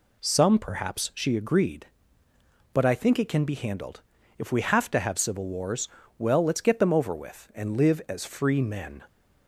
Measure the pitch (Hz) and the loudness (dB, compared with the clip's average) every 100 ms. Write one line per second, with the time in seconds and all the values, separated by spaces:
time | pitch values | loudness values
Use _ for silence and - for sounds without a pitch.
0 | _ _ - - 170 214 - 92 95 - | _ _ -2 4 6 4 2 -6 -6 -6
1 | - - 139 113 107 180 135 71 - _ | -8 -4 -2 -2 2 2 2 -4 -18 _
2 | _ _ _ _ _ _ _ - 127 123 | _ _ _ _ _ _ _ 2 2 2
3 | 226 247 220 151 143 143 110 95 64 - | 2 2 0 0 -2 -4 -6 -6 -10 -14
4 | _ _ _ - - 123 - 220 - 127 | _ _ _ -12 -2 -2 2 0 2 -2
5 | 98 95 - 98 95 92 92 120 - - | -2 -2 -4 -4 -6 -6 -4 -6 -6 -12
6 | - _ 113 139 160 - - 226 185 160 | -20 _ 2 4 2 2 0 2 4 4
7 | 113 78 65 - - - 104 110 151 160 | 0 -6 -10 -16 -18 -8 -4 2 2 2
8 | - 95 - - 139 139 117 104 78 73 | -4 -10 -10 -2 0 0 -2 -4 -10 -14
9 | - _ _ _ | -20 _ _ _